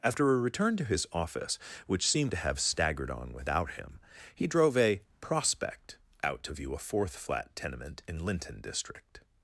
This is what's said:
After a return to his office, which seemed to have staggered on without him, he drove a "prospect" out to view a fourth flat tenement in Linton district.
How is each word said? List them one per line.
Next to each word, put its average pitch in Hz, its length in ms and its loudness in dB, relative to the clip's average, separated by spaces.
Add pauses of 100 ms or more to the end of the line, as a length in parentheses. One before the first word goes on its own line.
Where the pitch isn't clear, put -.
After 135 280 4
a 131 80 6
return 202 380 2
to 185 60 -2
his 87 280 0
office, - 480 -2 (260)
which 92 220 2
seemed 147 240 2
to 90 60 -2
have 69 220 0
staggered 76 520 0
on 60 220 -8
without 71 380 0
him, - 280 -12 (340)
he - 140 -2
drove 160 280 6
a 107 260 6 (180)
"prospect" - 760 -2 (260)
out 71 200 -2
to - 100 -8
view 69 220 -6
a 71 40 -4
fourth 101 380 0
flat - 400 -4
tenement 67 520 -8
in 82 160 -4
Linton 82 380 -4
district. - 580 -10 (240)